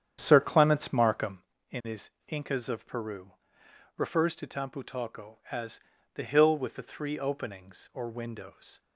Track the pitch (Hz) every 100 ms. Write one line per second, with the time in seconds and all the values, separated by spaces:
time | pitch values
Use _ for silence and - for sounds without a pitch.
0 | _ - - 143 - 165 151 147 - 127
1 | 113 104 104 95 _ _ _ 127 113 107
2 | - _ - 151 143 135 120 113 - 123
3 | 110 101 98 _ _ _ - - _ -
4 | 143 165 165 - - 139 135 143 - 127
5 | 117 - 104 113 - 127 113 - _ _
6 | _ - 120 147 156 156 127 - - -
7 | 147 147 139 143 117 95 92 90 - 139
8 | 120 113 117 107 95 _ - - _